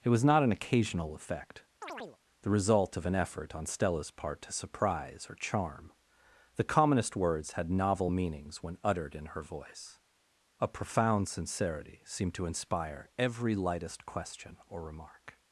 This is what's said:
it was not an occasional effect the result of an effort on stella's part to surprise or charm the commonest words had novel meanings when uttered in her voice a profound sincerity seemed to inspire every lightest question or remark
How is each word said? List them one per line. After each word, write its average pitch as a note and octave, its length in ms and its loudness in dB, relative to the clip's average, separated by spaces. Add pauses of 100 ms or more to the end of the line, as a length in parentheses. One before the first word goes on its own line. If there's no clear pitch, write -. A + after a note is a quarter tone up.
it B2 60 4
was A#2 160 6
not D3+ 160 8
an B2+ 100 6
occasional G2 600 2
effect - 500 -8 (800)
the - 80 -2
result G2+ 480 4
of E2 80 -6
an F2+ 80 2
effort E2+ 400 -2
on D#2+ 140 -8
stella's E2+ 420 -2
part - 320 -8
to - 100 -14
surprise - 800 -4
or E2+ 60 -14
charm D#2 580 -4 (600)
the - 80 0
commonest D3 520 4
words E2 360 0
had E2+ 180 -4
novel F#2+ 400 2
meanings E2 560 -2
when E2+ 180 -10
uttered F2+ 320 0
in D#2 220 -12
her E2 60 -6
voice - 580 -14 (580)
a - 80 2
profound A2 640 2
sincerity - 760 -4
seemed - 300 -2
to F#2 100 -2
inspire D#2+ 720 -4
every A#2+ 380 0
lightest F2 500 -4
question - 500 -10 (140)
or F2 120 -10
remark D#2 680 -14